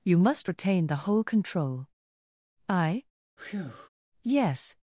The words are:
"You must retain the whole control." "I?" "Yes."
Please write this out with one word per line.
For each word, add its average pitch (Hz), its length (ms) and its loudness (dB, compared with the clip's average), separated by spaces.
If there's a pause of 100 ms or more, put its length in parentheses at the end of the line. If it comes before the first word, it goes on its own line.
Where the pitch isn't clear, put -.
"You 175 140 4
must 214 320 2
retain 185 400 0
the 147 220 -4
whole 214 160 2
control." 143 640 -2 (800)
"I?" 185 340 0 (1200)
"Yes." 233 540 0 (200)